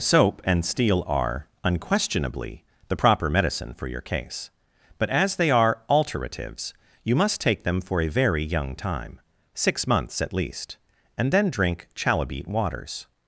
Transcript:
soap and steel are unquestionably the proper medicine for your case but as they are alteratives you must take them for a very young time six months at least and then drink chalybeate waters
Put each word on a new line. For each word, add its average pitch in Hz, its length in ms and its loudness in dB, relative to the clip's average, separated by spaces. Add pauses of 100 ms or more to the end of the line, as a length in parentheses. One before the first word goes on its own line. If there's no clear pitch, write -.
soap 135 420 4
and 87 220 2
steel 101 400 2
are 65 420 -2 (160)
unquestionably 71 1000 -2 (220)
the 92 100 -2
proper 107 340 4
medicine 76 440 0
for - 160 -8
your 62 120 -6
case - 480 -8 (480)
but 110 120 0
as 175 260 0
they 165 160 2
are 113 300 4 (100)
alteratives 64 800 -2 (300)
you 117 140 2
must 208 240 0
take - 240 0
them 90 160 0
for 90 200 -2
a 80 60 2
very 80 380 0
young 73 320 -4
time 65 420 -6 (340)
six - 360 -2
months 82 320 0
at - 120 -2
least - 440 -4 (400)
and 127 160 0
then 196 180 2
drink 87 460 0
chalybeate 71 500 -2
waters 98 640 -6 (180)